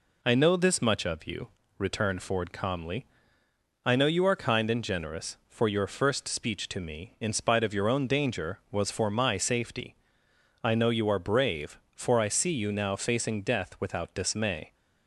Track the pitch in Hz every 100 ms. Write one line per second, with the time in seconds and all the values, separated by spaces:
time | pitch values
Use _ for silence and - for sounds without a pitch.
0 | _ _ 123 123 156 185 185 - 120 101
1 | 90 80 - 82 - _ _ _ 95 -
2 | 104 92 - 95 87 - 98 87 82 101
3 | - _ _ _ _ _ _ _ 120 123
4 | 147 165 190 190 - 113 110 120 107 90
5 | 78 80 - - _ - 113 101 98 -
6 | 139 135 - - 120 104 - 98 82 76
7 | - _ 110 - - 117 110 98 104 135
8 | 131 139 139 95 80 101 _ 101 101 -
9 | 107 107 127 98 - 120 117 - - _
10 | _ _ _ _ _ _ 117 113 117 117
11 | 104 101 90 113 135 80 76 - _ -
12 | - 120 104 - 180 147 104 104 101 98
13 | - 120 - 107 101 117 90 - 101 92
14 | 85 - 92 107 107 80 - _ _ _